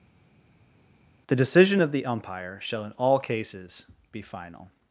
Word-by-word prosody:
The - - +1
decision 180 +9 +5
of 165 -3 +2
the 140 -2 -3
umpire 100 -6 -8
shall 110 +2 -7
in 105 +1 -14
all 130 +2 +3
cases 105 -7 -8 0.3
be 105 - -13
final. 90 -1 -17
110 Hz, 135 wpm, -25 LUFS, 95-135 Hz, 0.3 s, decision